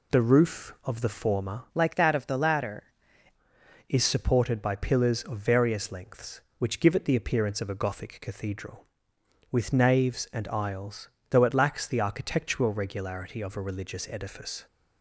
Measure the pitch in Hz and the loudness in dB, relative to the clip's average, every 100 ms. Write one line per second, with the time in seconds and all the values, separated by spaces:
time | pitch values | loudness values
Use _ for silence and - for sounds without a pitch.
0 | _ 131 117 139 170 - - - - 117 | _ 2 6 6 6 0 -16 -10 -6 -4
1 | 117 - 113 98 95 107 - 160 165 - | -4 -2 -2 -2 -2 -8 -6 -2 0 2
2 | 160 147 - 135 156 151 120 104 _ _ | 2 2 -2 -2 0 0 -4 -10 _ _
3 | _ _ _ _ _ _ - - _ 131 | _ _ _ _ _ _ -20 -20 _ 0
4 | - - - 127 123 113 104 101 - 131 | 0 0 4 4 4 -2 -2 -4 0 4
5 | 123 117 - 107 107 120 120 107 - 92 | 4 0 -4 -4 2 4 2 -2 -6 -10
6 | 90 - - - _ _ 120 - 165 185 | -14 -18 -18 -18 _ _ -4 4 4 4
7 | - 123 - 120 104 101 101 98 104 - | 2 0 2 0 0 -4 -8 -4 -4 -4
8 | 110 - - - 107 101 - - _ _ | -14 -12 -12 -8 -8 -6 -10 -16 _ _
9 | _ _ _ _ _ 123 - 131 127 131 | _ _ _ _ _ -2 2 4 6 4
10 | 127 123 - 120 104 110 104 95 101 - | 2 -4 -8 -8 -4 -4 -4 -6 -10 -14
11 | - _ _ 127 123 131 143 - - 120 | -18 _ _ 4 4 4 0 0 -4 -2
12 | 101 - - 160 - - 120 104 98 101 | -2 -2 -4 -4 -4 -2 0 0 -4 -6
13 | 95 92 90 113 98 101 98 95 95 92 | -8 -8 -10 -8 -8 -6 -6 -6 -8 -10
14 | - 107 95 - - - - _ _ _ | -8 -8 -10 -10 -12 -12 -16 _ _ _